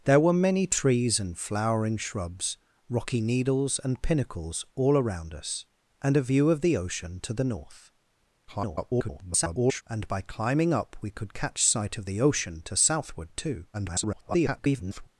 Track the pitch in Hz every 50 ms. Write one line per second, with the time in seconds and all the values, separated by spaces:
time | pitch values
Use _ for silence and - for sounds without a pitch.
0 | _ - 139 147 156 175 175 180 185 190 190 190 190 180 - - - 135 127 120
1 | 123 120 107 - 101 90 85 - - - 107 104 107 113 113 110 110 110 110 104
2 | - - - 107 87 87 87 92 - - - _ _ _ _ _ _ - 120 117
3 | - - - 117 110 113 123 127 123 135 135 135 139 135 - - - 135 127 -
4 | - - 165 147 117 - - 85 80 82 82 - - - _ 135 131 135 147 143
5 | 123 113 92 85 80 80 78 - - - - - - _ _ _ _ _ _ _
6 | - 139 139 151 131 120 135 139 143 156 170 147 160 175 147 95 90 92 - -
7 | - 85 90 92 - - 113 113 131 131 113 80 76 - - - - - _ _
8 | _ _ _ _ _ _ _ _ _ - - 104 98 - 80 92 - _ 120 120
9 | - 104 - - 95 90 87 - - 85 82 123 120 131 - - _ - 117 107
10 | 101 - 98 95 - - - - 110 120 139 156 165 170 156 110 - _ - -
11 | - 104 - - 104 98 - - - - - - - - - 117 104 98 - -
12 | 98 95 95 104 127 151 135 - - 92 82 82 - - 101 - - - 156 160
13 | - - - - 82 80 - - - 160 123 82 82 _ - 104 101 90 85 -
14 | - 107 98 - _ - - 175 156 131 135 - - 143 139 127 87 95 - -
15 | - - _